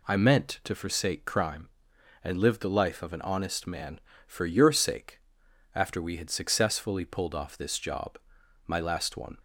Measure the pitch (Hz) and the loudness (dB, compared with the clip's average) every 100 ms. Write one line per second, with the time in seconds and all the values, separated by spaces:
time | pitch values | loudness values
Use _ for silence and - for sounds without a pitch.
0 | - 98 110 139 139 - - 101 95 - | 2 4 6 6 2 -12 -8 -6 -4 -2
1 | 98 82 - 104 82 76 78 _ _ _ | -2 -4 -2 0 0 -4 -16 _ _ _
2 | - - - 90 113 117 98 101 92 - | -20 -10 -4 4 4 4 0 2 2 -2
3 | 80 85 95 95 95 - - 85 78 - | -10 -8 -4 -2 -2 -6 -6 -8 -10 -14
4 | - - - - 87 92 151 143 - - | -18 -20 -20 -4 0 8 8 8 0 -2
5 | - - _ _ _ _ _ - 95 90 | -12 -20 _ _ _ _ _ -2 -2 -2
6 | 85 85 80 - 95 - 110 - - 95 | -6 -6 -6 -6 -2 2 2 0 -2 -4
7 | 87 - 87 78 73 - 71 - - 71 | -4 -4 -4 -4 -8 -10 -6 -6 -4 -6
8 | - - _ - _ _ - 85 82 82 | -8 -12 _ -20 _ _ -4 -2 0 -2
9 | - - 64 - | -4 -6 -12 -12